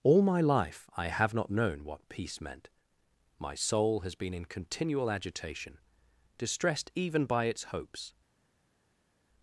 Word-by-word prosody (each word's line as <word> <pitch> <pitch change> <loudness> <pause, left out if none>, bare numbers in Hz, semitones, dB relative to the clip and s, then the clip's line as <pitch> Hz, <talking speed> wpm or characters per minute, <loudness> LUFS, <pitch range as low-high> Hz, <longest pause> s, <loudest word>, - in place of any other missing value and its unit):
All 200 - +9
my 185 -3 +5
life 140 - +2
I 85 - -1
have 110 +7 +2
not 110 -3 -1
known 100 -9 +1
what 75 -1 -12
peace - - -8
meant, - - -12 0.7
my - - -7
soul 110 0 +2
has 95 -3 -7
been 95 -1 -5
in 85 -1 -7
continual 125 - -2
agitation, 100 -3 -6 0.6
distressed 160 -6 0
even 160 -5 +1
by 120 -1 +2
its 115 - -2
hopes - - -8
110 Hz, 140 wpm, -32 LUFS, 95-150 Hz, 0.7 s, All